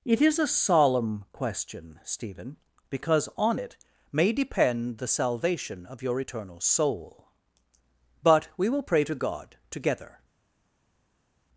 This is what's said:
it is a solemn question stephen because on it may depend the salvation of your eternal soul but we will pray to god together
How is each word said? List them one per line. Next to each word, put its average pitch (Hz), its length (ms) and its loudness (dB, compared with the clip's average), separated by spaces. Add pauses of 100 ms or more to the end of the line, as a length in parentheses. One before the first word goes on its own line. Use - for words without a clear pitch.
it 226 160 2
is 302 200 4
a 311 80 0
solemn 123 840 2
question 90 720 -8
stephen 110 540 -10 (320)
because 156 480 0
on 208 220 0
it 101 180 -8 (380)
may 170 180 4
depend 123 680 0
the 127 80 -6
salvation 120 800 -2
of 127 160 -14
your 127 180 -2
eternal 98 400 -8
soul 113 680 -2 (920)
but 156 360 6
we 185 100 2
will 269 160 0
pray 151 220 2
to 156 100 -4
god 104 400 -6 (160)
together - 480 -4 (1400)